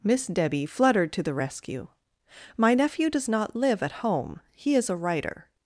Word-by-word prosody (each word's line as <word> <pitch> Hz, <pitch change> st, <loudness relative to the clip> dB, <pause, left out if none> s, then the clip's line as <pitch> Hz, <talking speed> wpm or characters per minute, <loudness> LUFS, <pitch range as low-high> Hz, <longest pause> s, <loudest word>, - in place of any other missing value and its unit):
Miss 250 Hz, +5 st, +2 dB
Debbie 155 Hz, -6 st, -1 dB
fluttered 190 Hz, -, +3 dB
to 180 Hz, -, -2 dB
the 160 Hz, -3 st, -3 dB
rescue." 135 Hz, 0 st, -6 dB, 0.7 s
My 225 Hz, +1 st, +6 dB
nephew 295 Hz, +5 st, +2 dB
does 290 Hz, -6 st, -2 dB
not 220 Hz, -1 st, -1 dB
live 235 Hz, -4 st, +1 dB
at -, -, -5 dB
home; -, -, -2 dB, 0.2 s
he 290 Hz, -1 st, 0 dB
is 240 Hz, -5 st, +2 dB
a 185 Hz, -, -1 dB
writer." 170 Hz, -4 st, -4 dB
220 Hz, 180 wpm, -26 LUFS, 170-260 Hz, 0.7 s, My